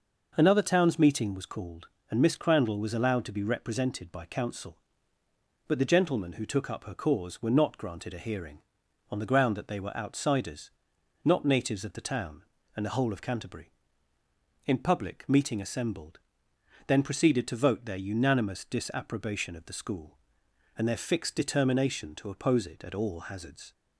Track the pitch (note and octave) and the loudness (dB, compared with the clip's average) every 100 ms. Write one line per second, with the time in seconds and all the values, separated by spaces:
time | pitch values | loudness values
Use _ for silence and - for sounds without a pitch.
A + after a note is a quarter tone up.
0 | _ _ _ - E3+ G3+ - F3+ F3 D#3+ | _ _ _ 4 6 6 4 4 4 6
1 | D3+ C#3 G#2 F#2+ - A2+ F2 E2 - _ | 4 6 -4 -4 -8 -10 -10 -12 -18 _
2 | _ A2+ D#3+ - - D#3 A2+ G#2 G#2+ A2+ | _ 4 4 2 2 4 4 0 -2 0
3 | B2+ B2+ - G2+ G2+ A#2 - A2+ C3 - | 0 0 -2 -4 -2 -2 -2 -2 -2 -4
4 | F2 E2+ E2+ - B2 - F2+ - _ _ | -12 -14 -8 -6 -6 -8 -16 -18 _ _
5 | _ _ _ _ _ _ _ C#3 C3+ F3 | _ _ _ _ _ _ _ -2 4 4
6 | F3 B2 F2 F2+ G#2+ C#3 C3+ A2 - F#2 | 4 -2 -4 -8 -2 -2 -2 -10 -10 -4
7 | D#3 A#2+ F2+ - A2+ C3 C#3+ - F#2+ E2+ | 0 0 -2 -6 2 4 2 -2 -10 -8
8 | - E2+ A2+ G#2 D#2+ D2 _ _ _ _ | -10 -10 -6 -6 -8 -16 _ _ _ _
9 | _ G#2 G#2+ C3 B2+ G2+ - G#2 G2 - | _ -6 2 4 4 0 -4 -6 -6 -6
10 | G#2 - D3+ C3+ F#2 D2 - _ _ _ | -8 -2 0 0 -2 -12 -18 _ _ _
11 | _ _ C#3+ F3 D3 C3 - G2+ G#2 - | _ _ 2 2 4 2 0 -6 -6 -10
12 | - C3 E2+ D2+ _ _ _ - G#2 B2+ | -6 -6 -6 -12 _ _ _ -6 -2 0
13 | A#2+ G2 - A#2+ F#2+ D#2+ - _ _ _ | -2 -2 -4 -6 -6 -16 -18 _ _ _
14 | _ _ _ _ _ _ - B2+ - F3 | _ _ _ _ _ _ 0 0 2 0
15 | F#2 - - C#3 C#3 A2 F#2+ - A#2+ G2 | 0 -8 2 2 4 -6 -6 -4 -4 -4
16 | D#2 - _ _ _ _ _ - - C#3 | -12 -20 _ _ _ _ _ -20 2 2
17 | C#3 C3+ E3 B2 A#2+ A#2 C3+ A2 A2+ F#2+ | 2 4 4 4 0 2 2 2 -4 -6
18 | G2 G#2+ C3+ C3 G#2 F#2+ - A#2+ - C3 | -2 2 4 4 0 -6 -6 -6 -4 -8
19 | - A2 A2 G#2 - E2+ - - - F#2+ | -6 -6 -6 -6 -8 -10 -12 -12 -8 -8
20 | D2+ _ _ _ _ _ _ - A#2 A2+ | -10 _ _ _ _ _ _ -4 -2 -2
21 | - E3+ - - C3+ C#3+ C3 B2+ C3+ - | -2 -2 -2 -4 -2 2 2 2 0 -2
22 | D#2+ D2+ G#2 G2 C3+ B2 F2+ E2 F#2 F#2+ | -10 -12 -12 -4 2 2 0 -12 -8 -4
23 | A2 E2+ - F#2+ E2+ - - _ _ | -4 -6 -10 -12 -14 -18 -20 _ _